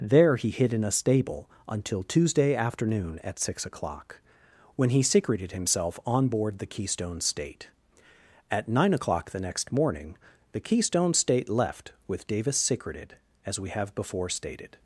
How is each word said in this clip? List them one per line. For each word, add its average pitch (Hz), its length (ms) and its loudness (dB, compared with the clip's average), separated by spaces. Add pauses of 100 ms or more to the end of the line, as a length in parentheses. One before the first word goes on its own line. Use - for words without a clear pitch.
There 143 320 8
he 113 140 -2
hid 117 240 2
in 110 100 0
a 104 60 0
stable 127 580 2 (200)
until 107 340 -4
Tuesday 147 540 4
afternoon 110 680 -2
at 92 140 -8
six - 300 -6
o'clock, - 520 -10 (560)
when 127 140 2
he 131 140 4
secreted 107 480 2
himself 87 560 -2
on 127 200 2
board 107 300 0
the 104 80 -8
Keystone 87 560 -6
State. - 480 -6 (800)
At 104 180 0
nine 156 280 4
o'clock 87 340 0
the 98 100 -6
next 92 320 -4
morning 98 460 -2 (360)
the 113 60 -4
Keystone 180 540 2
State - 360 2
left 110 420 -2 (160)
with 92 180 -6
Davis 113 320 -2
secreted, - 600 -4 (280)
as 98 140 -4
we 95 100 -6
have 101 240 -4
before 92 360 -4
stated. - 560 -10